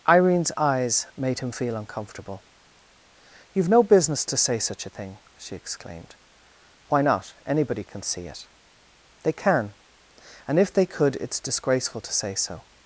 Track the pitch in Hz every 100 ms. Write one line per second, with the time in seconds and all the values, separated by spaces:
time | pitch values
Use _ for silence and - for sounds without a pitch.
0 | - 175 185 180 160 - 151 131 123 -
1 | - - 131 123 127 - 123 110 107 -
2 | 104 - 101 95 _ _ _ _ _ _
3 | _ _ - - - 190 170 233 226 196
4 | 156 147 - 131 - 117 - 101 - -
5 | 98 98 - _ - 92 - - - 82
6 | - - _ _ _ _ _ _ _ 147
7 | 147 101 - - - 147 147 113 95 104
8 | - - 87 - - _ _ _ _ _
9 | _ _ 156 - 202 151 104 - _ _
10 | _ - - - - 151 196 - 185 -
11 | 143 127 - - - - - 131 - 117
12 | - - 107 95 - 85 - _